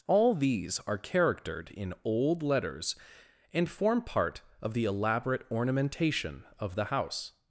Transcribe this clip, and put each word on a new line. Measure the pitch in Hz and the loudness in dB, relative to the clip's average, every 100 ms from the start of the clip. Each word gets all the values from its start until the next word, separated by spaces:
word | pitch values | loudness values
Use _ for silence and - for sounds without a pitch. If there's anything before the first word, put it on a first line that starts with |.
| - | 4
All | 190 233 | 4 6
these | 180 139 113 87 - | 4 2 2 -2 -6
are | - 104 | -4 -4
charactered | - 180 165 101 - 80 82 | 0 2 2 2 -6 -8 -10
in | - 95 90 | -8 -8 -4
old | - 113 139 170 | -2 2 2 0
letters, | 147 135 87 69 - - - - - _ _ | 2 0 0 -6 -8 -8 -14 -20 -20 _ _
and | 165 175 | -2 -2
form | - 208 240 | 2 2 2
part | 240 110 85 - - - | 0 0 0 -4 -20 -8
of | 110 | -4
the | 113 | 0
elaborate | 110 101 107 113 131 127 - | 0 2 2 0 0 -2 -2
ornamentation | 113 123 135 143 - 165 - 82 67 - - | -2 0 2 0 0 0 0 -6 -10 -18 -8
of | 104 | -4
the | 95 | -2
house. | 104 135 - - - _ _ | -2 -2 -4 -6 -10 _ _